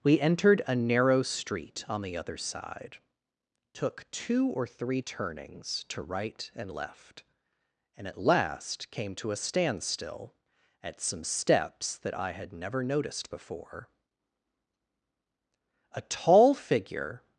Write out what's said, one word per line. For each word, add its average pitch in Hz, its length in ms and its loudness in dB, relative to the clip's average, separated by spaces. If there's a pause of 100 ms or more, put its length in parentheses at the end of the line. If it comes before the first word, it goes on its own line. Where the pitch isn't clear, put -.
We 143 160 6
entered 170 460 6
a 127 100 0
narrow 123 460 6
street - 680 -6
on 107 140 -4
the 92 160 -6
other 80 200 -6
side, - 600 -10 (720)
took - 380 -6
two 254 380 0
or 131 180 0
three 127 360 -2
turnings - 920 -8
to - 120 -6
right 92 540 -6
and 98 160 -8
left, - 520 -12 (760)
and 98 100 -10
at - 100 -10
last 101 760 0
came 101 240 -6
to 107 160 -6
a 104 40 -2
standstill - 1000 -4 (480)
at 85 200 -10
some 82 220 -6
steps - 760 0
that - 200 -6
I 92 140 -4
had 90 220 -12
never 104 280 -6
noticed 139 480 -4
before. - 600 -12 (2000)
A 110 100 -8
tall 220 520 8
figure 92 680 -2 (160)